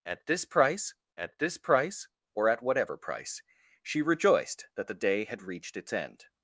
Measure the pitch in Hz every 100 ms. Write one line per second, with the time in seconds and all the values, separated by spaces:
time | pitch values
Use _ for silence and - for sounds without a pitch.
0 | 87 87 - 175 - 165 135 190 - -
1 | _ - 87 _ 160 - - 135 160 202
2 | - _ _ - 110 117 127 131 107 71
3 | - 65 - - _ _ _ _ - 156
4 | 151 165 202 107 - - - - 98 92
5 | 101 98 107 110 95 87 - 98 - 104
6 | 69 50 - _